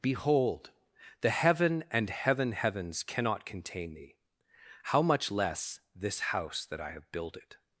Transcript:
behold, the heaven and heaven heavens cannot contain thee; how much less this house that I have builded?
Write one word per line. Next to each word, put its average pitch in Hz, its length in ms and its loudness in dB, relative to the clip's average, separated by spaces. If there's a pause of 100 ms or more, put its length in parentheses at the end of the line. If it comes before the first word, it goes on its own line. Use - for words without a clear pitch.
behold, 127 680 2 (500)
the 117 80 4
heaven 165 600 4
and 110 180 2
heaven 131 420 2
heavens 95 520 -2
cannot 113 420 -2
contain 85 480 -8
thee; 73 240 -16 (680)
how - 180 4
much 156 300 2
less 101 480 -2 (160)
this 101 240 -4
house - 460 -2
that 78 160 -8
I 76 100 -6
have 78 200 -14
builded? - 460 -8 (220)